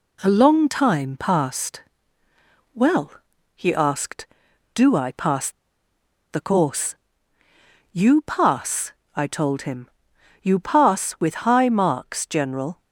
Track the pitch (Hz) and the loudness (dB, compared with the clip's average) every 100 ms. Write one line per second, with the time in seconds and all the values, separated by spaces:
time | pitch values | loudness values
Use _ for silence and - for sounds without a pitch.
0 | _ _ 196 202 269 311 302 - 254 156 | _ _ 0 4 4 4 2 0 0 0
1 | 135 135 - 170 131 - - - _ _ | -4 -6 -2 0 -2 -6 -12 -14 _ _
2 | _ _ _ _ _ _ _ 226 269 359 | _ _ _ _ _ _ _ 0 0 2
3 | 143 - _ _ _ _ 185 160 147 139 | -4 -18 _ _ _ _ -2 0 0 -2
4 | - - - _ _ _ _ - 269 185 | -8 -14 -20 _ _ _ _ 2 2 2
5 | 127 - 165 139 - _ _ _ _ _ | -2 -4 -2 -2 -6 _ _ _ _ _
6 | _ _ _ 151 - 190 147 - - - | _ _ _ -10 0 0 0 -2 -10 -12
7 | _ _ _ _ _ _ _ _ _ 170 | _ _ _ _ _ _ _ _ _ 0
8 | 214 302 - - 262 131 - - - _ | 4 4 0 0 0 0 -6 -8 -10 _
9 | _ - 143 - 147 139 - 127 120 _ | _ -8 -6 -4 -4 -4 -8 -10 -14 _
10 | _ _ _ _ 185 190 - 302 262 190 | _ _ _ _ -2 -2 2 4 4 2
11 | - - 160 - 226 247 254 214 185 131 | -6 -4 -4 -2 0 2 2 2 0 -2
12 | - - - 160 135 131 139 180 _ | -6 -12 -4 -4 -2 -4 -6 -10 _